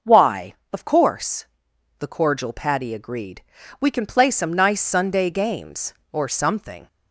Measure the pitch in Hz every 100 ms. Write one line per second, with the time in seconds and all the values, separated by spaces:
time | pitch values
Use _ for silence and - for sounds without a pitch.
0 | 220 220 139 98 92 - _ - - 339
1 | 247 98 - - - _ _ _ _ _
2 | 147 - 156 139 120 - 147 139 127 110
3 | 113 120 98 87 _ _ - - 285 254
4 | 208 - 269 - 165 175 190 208 - 185
5 | 190 190 185 170 220 160 78 - - _
6 | _ 151 135 - 147 208 - 87 - _
7 | _